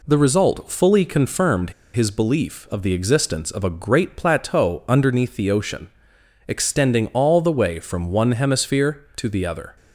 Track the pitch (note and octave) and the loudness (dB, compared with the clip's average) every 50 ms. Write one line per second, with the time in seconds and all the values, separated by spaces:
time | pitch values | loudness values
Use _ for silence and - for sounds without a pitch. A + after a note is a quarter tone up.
0 | - C#3+ D3 D3 D3 C3+ C3 F#3+ F#3 C3+ - - - - - - F3+ F#3 G#3 G3+ | 2 2 4 4 4 4 4 4 4 2 2 -2 -8 -12 -2 2 4 4 4 4
1 | F3+ - - D3+ C3+ - - - F#3+ E3+ A#2 F2+ F2+ F2 - _ _ _ - B2 | 2 2 2 0 0 2 0 0 2 2 2 0 -2 -4 -8 _ _ _ -2 -2
2 | A2+ G#2 G2+ A#2 A2 A2 C#3 E3 - - - - - - - G#2 F#2 G2 F#2 F2+ | -2 0 0 -2 0 0 0 0 -2 -4 -8 -16 -12 -8 -8 -4 -2 -2 -2 0
3 | F2+ G#2 C#3 D#3 - - - D#2 D#2 - - G#2 F#2+ F#2 E2+ E2 - G2+ A#2+ D#3+ | 2 2 2 0 0 -2 -6 -6 -6 -8 -6 -4 -4 -4 -6 -6 -2 0 0 0
4 | F#3+ - - - - F3 D#3 C#3 - - - E3 A#2 F2 F2 - - - B2 C#3 | 0 -2 -8 -4 0 0 0 0 -2 -2 0 0 0 0 -2 -4 -2 2 2 4
5 | C3+ C3+ B2 B2 B2 A#2 - - G2+ G2 G2+ G#2+ G#2 - - - - - _ _ | 4 2 2 0 -2 -2 -4 -4 -2 0 0 0 -2 -4 -10 -12 -14 -18 _ _
6 | _ _ _ _ _ _ _ _ _ - G#2+ - - - - D3 C#3 C3 A#2 A#2 | _ _ _ _ _ _ _ _ _ -10 -6 -4 -4 -2 0 0 2 2 2 0
7 | A2 - - C3 C#3 D3+ E3+ F3 E3 E3+ D#3 B2+ G#2 F2 E2+ E2 - - - F2 | 0 0 -2 0 2 4 2 2 2 2 0 2 0 0 -2 -6 -8 -6 -6 -4
8 | E2+ F2 F#2 G#2+ A2+ B2 A#2+ A2 C#3 C#3 C3+ C3 - - C3+ C#3 C#3 D3 D3+ C#3+ | -4 -2 0 0 2 2 2 0 0 0 0 -2 -2 -2 0 0 0 0 -2 -6
9 | - _ _ - - A2+ G2+ G2 F2+ F2 D#2+ - - - - _ _ _ | -18 _ _ -8 -6 -4 -4 -2 -4 -4 -6 -8 -12 -16 -20 _ _ _